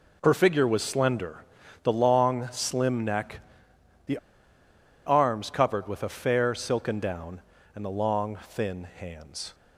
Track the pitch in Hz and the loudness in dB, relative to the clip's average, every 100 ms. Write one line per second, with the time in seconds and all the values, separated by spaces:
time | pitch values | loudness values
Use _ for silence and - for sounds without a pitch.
0 | _ _ 156 147 185 151 127 107 - 135 | _ _ 4 6 4 4 2 2 0 0
1 | 131 120 87 - - - - - - 113 | 2 0 -6 -12 -20 -20 -20 -2 0 4
2 | 123 127 127 127 123 - - 127 127 123 | 4 6 4 0 -8 -6 -4 0 0 0
3 | 110 104 107 - - - _ _ _ _ | -2 -4 -6 -14 -18 -20 _ _ _ _
4 | - 135 _ _ _ _ _ _ _ _ | -8 -8 _ _ _ _ _ _ _ _
5 | - 143 135 110 104 - 127 104 98 101 | 2 4 4 0 -6 0 2 2 -4 -6
6 | 104 - 135 123 120 117 - 120 - 107 | -8 -4 0 2 2 -2 -2 -2 -2 -4
7 | 101 87 80 92 _ _ _ 104 101 98 | -4 -6 -10 -14 _ _ _ -10 -8 -2
8 | 107 104 104 104 - - 104 90 87 - | 0 0 -4 -8 -12 -6 -6 -6 -12 -14
9 | 90 80 76 - - - _ | -14 -14 -16 -14 -14 -16 _